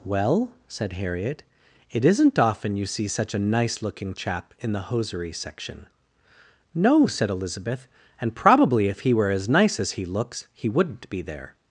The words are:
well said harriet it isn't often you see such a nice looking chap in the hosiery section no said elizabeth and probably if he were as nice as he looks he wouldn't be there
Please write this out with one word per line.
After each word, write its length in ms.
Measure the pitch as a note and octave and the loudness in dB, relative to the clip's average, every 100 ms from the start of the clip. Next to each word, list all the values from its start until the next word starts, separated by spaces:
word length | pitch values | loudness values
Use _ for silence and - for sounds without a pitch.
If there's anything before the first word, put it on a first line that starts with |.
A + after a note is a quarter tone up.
well 520 | F#2+ G2 G#2 F#3 B3 _ _ | -2 0 2 0 -2 _ _
said 260 | - G2+ | -8 -6
harriet 500 | F2+ F#2 F2 G#2 D3+ _ _ _ _ _ | -4 -4 -4 -6 -8 _ _ _ _ _
it 120 | A#2+ | 2
isn't 360 | C3+ G#3+ D4+ - | 4 6 4 4
often 380 | A2+ G#2 G#2+ G2+ | 2 2 -4 -4
you 80 | |
see 220 | G2 - G#2 | -4 -4 -4
such 260 | - A2 | -4 -4
a 60 | G#2 | -2
nice 420 | G2+ A2+ A#2 - | 0 0 0 -2
looking 320 | G#2+ - G2 | -8 -6 -10
chap 400 | F#2 - F2+ - _ | -6 -6 -6 -8 _
in 120 | A#2 | -6
the 120 | G2+ | -6
hosiery 480 | F#2+ A#2+ A2 F2+ E2+ | -4 -4 -4 -6 -8
section 560 | D#2 - - - D2+ - _ _ _ _ _ _ _ _ | -8 -12 -12 -14 -14 -20 _ _ _ _ _ _ _ _
no 340 | D#3+ G3+ D#4 C#4 | 0 4 6 4
said 220 | - G#2+ | 2 -2
elizabeth 580 | F#2 F#2 - A2 B2+ - _ _ _ | -2 -4 -6 -6 -8 -10 _ _ _
and 160 | A#2+ | -6
probably 520 | - F#3+ C4 A3+ A#2+ G2+ | 2 4 6 6 4 2
if 140 | G2 | 0
he 120 | C3 | 2
were 160 | A2+ G2+ | 2 2
as 200 | G2 G2 | 0 2
nice 300 | D#3 G#3 - | 4 4 0
as 120 | G2 | -4
he 140 | - | -4
looks 420 | F2 F#2+ B2 - - | -4 -4 -4 -10 -18
he 160 | _ A#2 | _ -2
wouldn't 400 | B2 F#3 G#2 - | 0 -2 -4 -10
be 120 | F#2+ | -8
there 340 | E2+ D2 C2+ _ _ | -8 -12 -14 _ _